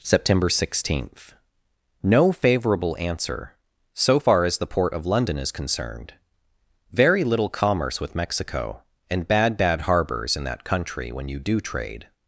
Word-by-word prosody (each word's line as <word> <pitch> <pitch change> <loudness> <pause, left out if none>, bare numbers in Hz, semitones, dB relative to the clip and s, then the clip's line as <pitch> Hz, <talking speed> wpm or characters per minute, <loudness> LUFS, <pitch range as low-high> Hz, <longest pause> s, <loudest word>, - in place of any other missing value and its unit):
September 95 -3 +3
sixteenth. - - -1 0.7
No 145 - +5
favorable 115 - +1
answer, 85 -1 -5 0.4
so 130 +2 +5
far 90 -11 +4
as 90 - +1
the - - -4
port 90 -2 -1
of 85 -1 -7
London 105 -3 0
is 65 -2 -3
concerned. - - -5 0.8
Very - - +5
little 115 -3 0
commerce 95 -10 -1
with - - -9
Mexico, - - -4 0.3
and 90 -2 -3
bad 110 +2 +3
bad 85 -4 +1
harbors 85 0 0
in 70 - -7
that 65 -1 -7
country 85 -10 -5
when 65 +2 -9
you 70 0 -8
do 105 +10 -1
trade. - - -8
90 Hz, 145 wpm, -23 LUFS, 80-110 Hz, 0.8 s, No